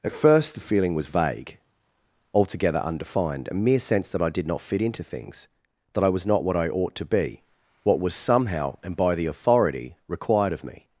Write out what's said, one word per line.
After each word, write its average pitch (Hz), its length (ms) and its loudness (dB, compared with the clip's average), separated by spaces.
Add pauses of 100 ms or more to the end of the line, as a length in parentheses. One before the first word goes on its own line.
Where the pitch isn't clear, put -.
At - 100 -4
first 151 420 6
the 110 60 -10
feeling 92 340 0
was 76 120 -2
vague, 67 520 -2 (720)
altogether 92 460 2
undefined 78 720 -4
a - 40 -6
mere 117 220 2
sense 104 300 0
that 90 140 -4
I 82 100 0
did 80 160 -2
not 82 120 -2
fit 98 220 -4
into 113 220 -4
things, - 440 -12 (460)
that 101 100 2
I 98 60 4
was 92 160 -2
not 101 180 2
what 90 140 0
I 82 120 0
ought 92 260 -4
to - 100 -6
be, 78 380 -2 (400)
what 98 160 4
was 90 160 2
somehow 98 680 0
and 92 140 -10
by 90 180 2
the 82 140 -2
Authority 78 720 0 (100)
required 101 460 0
of 76 100 -8
me. - 240 -16 (140)